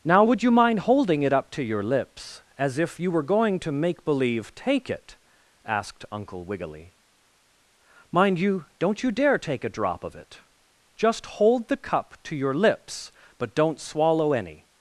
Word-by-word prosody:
"Now, 185 +6 +7
would 230 0 +4
you 245 - +4
mind 235 -3 +6
holding 220 - +3
it 140 0 +2
up 135 - +1
to 150 - -5
your 110 -5 -3
lips, 135 +6 -4 0.2
as 140 0 -2
if 165 -1 -2
you 185 +2 -2
were 165 +4 +1
going 215 -5 +2
to 160 - -5
make 165 +5 -2
believe 125 -7 -1
take 265 +1 -2
it?" - - -11 0.5
asked - - -5
Uncle 100 -4 -11
Wiggily. 85 -3 -11 1.2
"Mind 185 +1 +4
you, 190 -3 -1
don't 200 +5 -1
you 255 - +1
dare 275 +5 +3
take - - -6
a - - -3
drop - - -4
of - - -10
it. - - -20 0.6
Just 225 0 -1
hold 230 +2 +4
the 280 -2 -1
cup - - -4
to 160 - -8
your 135 -1 -1
lips, 195 +10 0 0.3
but - - -6
don't 155 -2 +1
swallow 155 -1 +1
any." 80 - -6
165 Hz, 180 wpm, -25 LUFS, 135-215 Hz, 1.2 s, Now